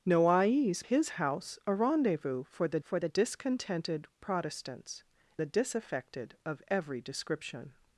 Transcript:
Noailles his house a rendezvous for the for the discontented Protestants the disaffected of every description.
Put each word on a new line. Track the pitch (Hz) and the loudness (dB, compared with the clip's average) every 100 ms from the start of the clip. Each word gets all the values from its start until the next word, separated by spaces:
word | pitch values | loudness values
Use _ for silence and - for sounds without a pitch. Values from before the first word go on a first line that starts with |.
Noailles | - 170 170 180 202 269 247 180 | 4 6 6 6 6 4 2 -2
his | - 262 320 | 0 0 0
house | - 147 151 - - - | -2 -2 -2 -8 -6 -2
a | |
rendezvous | 196 240 320 247 156 139 131 | 2 2 4 2 2 -2 -4
for | - - 170 | -6 -4 0
the | 160 | 0
for | - 180 | -2 -2
the | 170 | 0
discontented | 185 233 - 269 254 - 170 170 156 - _ | 2 0 0 -2 -2 -2 -4 -2 -6 -8 _
Protestants | - 185 156 - - 127 - - _ _ _ - | -4 -4 -4 -8 -10 -12 -14 -16 _ _ _ -6
the | 151 | -2
disaffected | 202 262 226 - 139 - 139 113 - 156 | 0 0 -4 -4 -6 -6 -10 -10 -10 -8
of | 147 - | -8 -2
every | 196 147 127 | -2 -2 -8
description. | 123 139 - 151 - 127 139 _ _ | -8 -10 -6 -6 -6 -12 -14 _ _